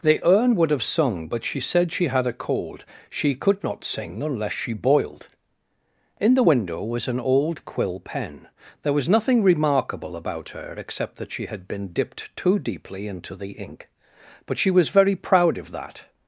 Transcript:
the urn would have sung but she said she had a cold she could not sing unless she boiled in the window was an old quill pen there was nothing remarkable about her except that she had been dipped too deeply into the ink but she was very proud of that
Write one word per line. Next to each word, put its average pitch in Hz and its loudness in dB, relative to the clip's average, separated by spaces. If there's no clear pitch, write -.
the 156 4
urn 220 6
would 165 2
have 139 0
sung 101 0
but 117 -4
she - -6
said 175 0
she 175 -2
had 127 2
a 123 0
cold 90 -4
she - -2
could 196 0
not 104 -4
sing 101 -6
unless 120 -4
she - -6
boiled 107 0
in 226 4
the 247 6
window 92 2
was 117 -4
an 123 -2
old 139 0
quill 95 -2
pen 87 -10
there 143 0
was 143 0
nothing 226 2
remarkable 143 2
about 85 -6
her 78 -10
except - -8
that - -8
she 104 -8
had 95 -12
been 101 -6
dipped - -4
too 196 2
deeply 104 -6
into 95 -8
the 98 -8
ink 87 -14
but 135 -4
she 190 2
was 175 6
very 196 4
proud 175 4
of 80 -10
that 69 -10